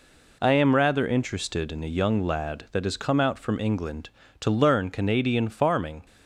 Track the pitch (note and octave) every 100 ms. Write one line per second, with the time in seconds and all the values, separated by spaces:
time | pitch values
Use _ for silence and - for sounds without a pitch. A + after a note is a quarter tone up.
0 | _ _ _ _ B2+ C#3 C#3+ C3 C#3+ C#3
1 | A#2+ B2+ B2 F#2 - E2+ D#2+ D#2 D#2+ E2
2 | G2 A2 F2+ D#2 D2+ D2+ - F#2+ F#2+ -
3 | - C#3 C3+ - - G#2+ A2 G2+ E2 D2+
4 | - _ - _ - A2 D3 B2 F#2 -
5 | G2 A#2 B2+ A#2+ A2 - D3+ E3 D#2+ D#2
6 | - -